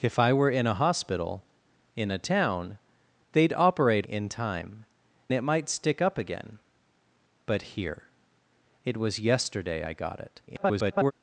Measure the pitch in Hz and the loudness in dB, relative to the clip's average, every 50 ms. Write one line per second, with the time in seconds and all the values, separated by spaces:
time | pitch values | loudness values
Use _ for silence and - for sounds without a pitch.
0 | - 117 - - 120 120 131 139 139 139 123 131 117 117 104 90 143 170 175 - | 0 0 4 4 4 6 6 4 4 4 4 2 2 2 2 2 2 2 2 0
1 | - - 92 87 82 87 95 95 - _ _ _ _ _ _ _ _ _ _ 117 | -2 -4 -2 -2 -2 -4 -6 -10 -12 _ _ _ _ _ _ _ _ _ _ -4
2 | 107 101 98 92 - - 180 202 180 120 92 90 87 95 101 - _ _ _ _ | -2 -2 -2 -4 -2 -2 0 0 0 0 -2 -2 -6 -8 -12 -16 _ _ _ _
3 | _ _ _ _ _ _ - 156 160 160 - - 170 185 180 - 143 120 110 104 | _ _ _ _ _ _ 4 4 4 4 4 4 4 4 4 4 4 4 4 4
4 | 98 - 107 104 104 101 - - 117 110 95 85 85 90 104 110 107 _ _ _ | 2 -2 -4 -4 -4 -6 -6 -6 -4 -4 -4 -4 -6 -8 -14 -18 -20 _ _ _
5 | _ _ _ _ _ - 127 127 117 147 156 160 147 - - - - 156 147 - | _ _ _ _ _ -2 -2 -2 0 0 0 0 -2 -4 -8 -2 -2 -2 0 2
6 | 170 190 - - 101 85 87 - - - 110 - _ _ _ _ _ _ _ _ | 0 0 0 -2 -6 -6 -6 -8 -8 -14 -18 -20 _ _ _ _ _ _ _ _
7 | _ _ _ _ _ _ _ _ _ - 107 98 - - - 110 92 80 76 - | _ _ _ _ _ _ _ _ _ -2 -2 -2 -2 -6 -8 -6 -6 -6 -6 -8
8 | - _ _ _ _ _ _ _ _ _ _ _ _ _ _ _ _ 127 117 113 | -14 _ _ _ _ _ _ _ _ _ _ _ _ _ _ _ _ -6 -2 0
9 | 110 110 101 - 107 113 127 127 - - - 104 85 90 82 80 80 80 82 - | -2 -2 -2 0 2 2 2 2 0 -4 -6 -6 -4 -4 -4 -4 -4 -6 -8 -6
10 | 82 82 - - - - _ - _ - - - - 196 107 95 104 98 - 147 | -8 -8 -8 -10 -14 -16 _ -20 _ -18 -10 -2 0 0 0 2 0 0 2 2
11 | 135 139 - _ | 0 0 0 _